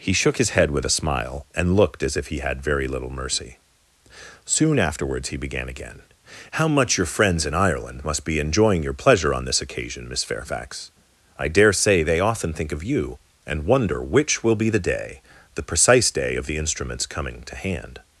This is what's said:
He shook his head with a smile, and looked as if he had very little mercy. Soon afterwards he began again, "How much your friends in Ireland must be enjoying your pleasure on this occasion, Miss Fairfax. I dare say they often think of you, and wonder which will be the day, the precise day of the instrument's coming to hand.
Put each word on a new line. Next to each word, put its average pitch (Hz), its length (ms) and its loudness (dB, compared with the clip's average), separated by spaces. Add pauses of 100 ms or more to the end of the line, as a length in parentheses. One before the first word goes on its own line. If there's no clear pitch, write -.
He - 120 0
shook - 240 2
his 117 140 2
head 80 200 2
with 69 120 0
a - 140 0
smile, 65 480 -4 (100)
and 87 200 2
looked 98 260 2
as 69 160 -2
if 73 120 -6
he 73 100 -6
had 67 200 -4
very 71 280 -2
little 64 240 -6
mercy. 65 480 -8 (880)
Soon 151 340 2
afterwards 69 500 -2
he 73 80 -8
began 65 320 -8
again, 60 320 -16 (520)
"How 160 140 2
much 143 300 4
your 92 80 2
friends 85 400 2
in 71 80 -4
Ireland 71 500 0
must 73 220 -4
be 78 140 0
enjoying 82 420 4
your 69 160 -4
pleasure 104 340 4
on 64 140 -4
this 62 160 -2
occasion, 60 480 -10
Miss 62 140 -4
Fairfax. - 680 -8 (480)
I 69 120 -2
dare 98 240 6
say 95 280 4
they 80 180 2
often 101 320 0
think 76 200 -6
of 73 120 -6
you, 80 360 -4 (260)
and 76 220 -4
wonder 98 340 2
which 76 420 0
will 113 120 6
be 110 160 0
the 101 160 0
day, 55 340 -6 (320)
the - 160 -8
precise 120 400 6
day 64 260 -4
of 64 120 -6
the 76 100 -4
instrument's 65 480 -6
coming 62 380 -8
to - 100 -14
hand. 85 480 -8 (180)